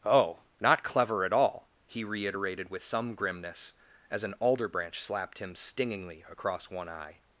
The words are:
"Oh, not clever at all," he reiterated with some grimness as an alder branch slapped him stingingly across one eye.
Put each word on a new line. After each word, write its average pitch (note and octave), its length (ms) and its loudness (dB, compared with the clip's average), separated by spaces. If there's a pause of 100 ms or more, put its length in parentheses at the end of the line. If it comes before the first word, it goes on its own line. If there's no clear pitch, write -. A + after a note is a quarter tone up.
"Oh, G#2 360 6 (200)
not - 240 6
clever A2 400 2
at F#2 100 2
all," - 360 4 (160)
he A2+ 180 -6
reiterated G2 680 -4
with F#2 140 -8
some A#2 320 -2
grimness F2+ 580 -6 (360)
as G#2 140 -2
an G2 160 -4
alder A#2+ 280 2
branch E2+ 320 -4
slapped G2+ 400 -6
him F#2 160 -8
stingingly F#2 760 -6
across - 400 -4
one F2+ 200 -6
eye. D#2 320 -12 (200)